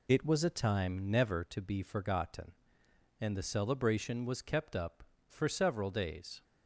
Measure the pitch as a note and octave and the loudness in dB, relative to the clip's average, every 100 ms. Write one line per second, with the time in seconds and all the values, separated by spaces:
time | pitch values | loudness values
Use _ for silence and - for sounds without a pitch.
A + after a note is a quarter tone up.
0 | - B2+ D3 D#3 E3+ - A2+ G2+ F#2 F#2 | 4 2 4 2 2 2 2 2 2 -2
1 | G2 A2+ A#2 F2 F2 - F#2 G2 F#2 G#2 | 2 2 4 0 -4 -8 -4 -4 -4 -6
2 | F#2+ F#2 E2 - F2 - _ _ _ _ | -2 -2 -2 -8 -14 -20 _ _ _ _
3 | _ _ G#2+ G2 F#2 G#2 G#2 C3+ A#2 A2 | _ _ -4 -2 -2 -2 0 2 2 2
4 | - A#2+ B2 B2+ - D3+ - G2 E2+ _ | -2 -4 -4 -6 -2 -4 -2 -6 -6 _
5 | - _ _ - D3+ - F#3+ A2+ G2 G2+ | -20 _ _ -4 -2 2 2 2 -2 0
6 | F2 D#2 - - _ _ | -4 -6 -12 -18 _ _